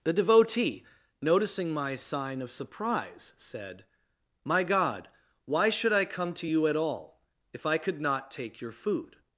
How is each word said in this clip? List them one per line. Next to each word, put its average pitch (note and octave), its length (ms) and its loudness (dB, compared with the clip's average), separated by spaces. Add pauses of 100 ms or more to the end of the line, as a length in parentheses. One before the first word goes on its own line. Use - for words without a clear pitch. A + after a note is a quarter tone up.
The E3 100 0
Devotee, G#3+ 680 4 (380)
noticing F3+ 500 2
my C#3 240 -2
sign C3+ 460 -4
of B2 80 -6
surprise, E3+ 880 -4
said: F#2+ 480 -10 (580)
"My F3 200 0
God, D#3+ 460 0 (360)
why E3 240 2
should A3 240 0
I G3 120 4
come F3 300 -4
to E3+ 120 -6
you D#3+ 220 2
at D3+ 100 2
all, D#3 440 -4 (320)
if - 120 -14
I D#3 120 2
could D#3+ 220 -4
not C#3 320 -2
take A#2 300 -10
your A#2 100 -8
food?" C3 460 -4 (220)